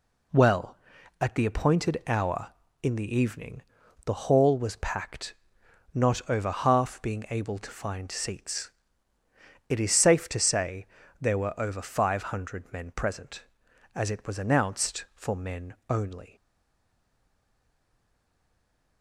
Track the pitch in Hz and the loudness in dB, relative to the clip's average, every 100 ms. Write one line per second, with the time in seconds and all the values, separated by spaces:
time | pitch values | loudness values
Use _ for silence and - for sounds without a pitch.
0 | _ _ _ 139 123 95 - - _ - | _ _ _ 6 8 6 -2 -18 _ -20
1 | - _ 127 - 110 - 147 170 170 147 | -20 _ -2 0 0 2 4 4 2 -4
2 | - 113 92 87 - _ _ _ 135 113 | -2 0 0 -2 -8 _ _ _ -2 -2
3 | 107 120 120 - 123 123 _ _ _ _ | -2 0 0 -2 -14 -14 _ _ _ _
4 | - 104 - 135 139 131 117 - - - | -6 -6 4 6 6 4 -2 -4 -6 -6
5 | - - - - _ _ _ _ _ 123 | -8 -14 -14 -16 _ _ _ _ _ 2
6 | 123 120 - 113 98 - 131 127 127 - | 2 2 -2 -2 -2 0 4 4 2 -6
7 | 117 107 - 113 107 98 - - 104 95 | -6 -6 -6 -6 -4 -8 -10 -10 -8 -8
8 | 95 - - 92 - - - _ _ _ | -8 -8 -6 -8 -8 -10 -10 _ _ _
9 | _ _ _ _ - _ _ 117 107 - | _ _ _ _ -20 _ _ -2 2 6
10 | 175 165 - 117 - 107 92 92 - - | 6 6 2 0 2 2 -2 -8 -14 -20
11 | - _ 117 98 98 - 110 98 - - | -20 _ 0 2 0 -2 -4 -6 -6 2
12 | 98 98 - 101 92 95 - 90 85 - | 2 2 -4 -8 -6 -10 -10 -12 -10 -4
13 | 104 - - - _ _ _ _ _ - | -4 -4 -14 -18 _ _ _ _ _ -4
14 | 107 104 - 98 98 143 98 107 - - | -4 -4 -6 -6 2 2 2 -2 -6 -6
15 | - _ - 95 92 90 90 - - 113 | -14 _ -6 -4 -6 -8 -10 -16 -4 -2
16 | 101 90 - _ _ _ _ _ _ _ | -2 -8 -18 _ _ _ _ _ _ _
17 | _ _ _ _ _ _ _ _ _ _ | _ _ _ _ _ _ _ _ _ _
18 | _ _ _ _ _ _ _ _ _ _ | _ _ _ _ _ _ _ _ _ _